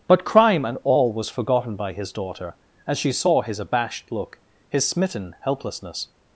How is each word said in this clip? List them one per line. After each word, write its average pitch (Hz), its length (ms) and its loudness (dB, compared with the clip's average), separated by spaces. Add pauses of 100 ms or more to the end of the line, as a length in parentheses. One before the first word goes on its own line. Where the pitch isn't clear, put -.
But 180 180 6
crime 208 400 4
and 123 180 -4
all 131 300 4
was 107 160 -4
forgotten 123 460 -2
by 98 180 -6
his 98 180 -8
daughter, 92 460 -8 (300)
as 147 100 -2
she 139 140 0
saw 139 300 2
his 107 180 -6
abashed 117 520 -4
look, 101 280 -6 (300)
his - 180 0
smitten 110 560 -4
helplessness. 104 680 -6 (260)